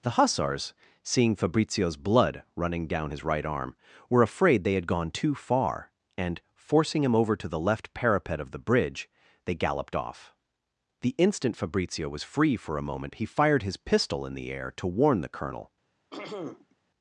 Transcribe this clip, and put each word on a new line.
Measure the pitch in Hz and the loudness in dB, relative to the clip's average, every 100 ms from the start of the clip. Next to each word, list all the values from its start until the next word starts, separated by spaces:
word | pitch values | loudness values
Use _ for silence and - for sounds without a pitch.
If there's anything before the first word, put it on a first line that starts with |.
The | 123 | 0
hussars, | 123 269 - 71 69 - _ _ _ | 4 4 2 -2 -2 -8 _ _ _
seeing | - - 117 | -2 2 4
Fabrizio's | 104 95 107 107 - 90 73 | 2 2 2 0 0 0 -2
blood | 82 120 85 69 - | 2 4 4 -2 -12
running | - 85 85 78 | -4 -2 -2 -4
down | 82 78 | -4 -4
his | 73 | -4
right | 73 78 | -2 -2
arm, | 76 73 65 - _ - _ | -2 -4 -8 -12 _ -20 _
were | 123 | 4
afraid | 113 - 185 117 | 4 4 4 4
they | 87 | 2
had | 95 87 | 0 0
gone | 87 82 | -2 -2
too | - 156 | -2 -2
far, | 139 - 127 98 57 - _ _ - | -2 -2 0 0 -4 -12 _ _ -6
and, | 90 85 _ | -4 -6 _
forcing | _ - 151 156 160 | _ 2 2 4 0
him | 139 | 4
over | 113 110 | 4 2
to | 104 87 | 0 -2
the | 82 | -2
left | 90 107 - | 0 0 -4
parapet | - 120 98 - 78 | -2 0 0 -2 -6
of | 67 | -6
the | 71 | -8
bridge, | 65 120 76 73 - _ _ _ | 2 2 2 -6 -16 _ _ _
they | - | -6
galloped | 85 85 71 69 | -2 -2 -2 -4
off. | 76 58 - - _ _ _ _ _ _ _ | -6 -6 -12 -20 _ _ _ _ _ _ _
The | 123 147 | -4 2
instant | 185 - 123 - | 2 2 -4 -2
Fabrizio | 92 95 87 - 73 | -4 -2 -4 -4 -6
was | 73 | -6
free | - - 156 110 | -6 0 0 0
for | - 73 | -4 -4
a | |
moment | 73 67 71 | -4 -6 -10
he | - | -8
fired | 110 - 151 147 | -4 2 2 2
his | 95 - | 0 -8
pistol | - 214 - 71 | -2 0 0 -4
in | 67 | -6
the | 67 64 | -8 -8
air | 67 65 - | -8 -10 -6
to | 92 | -4
warn | 92 151 110 | 2 4 2
the | 67 | -2
colonel. | - 69 60 - _ _ _ _ 202 196 202 147 - _ _ _ _ | -8 -8 -8 -16 _ _ _ _ -16 -12 -10 -10 -14 _ _ _ _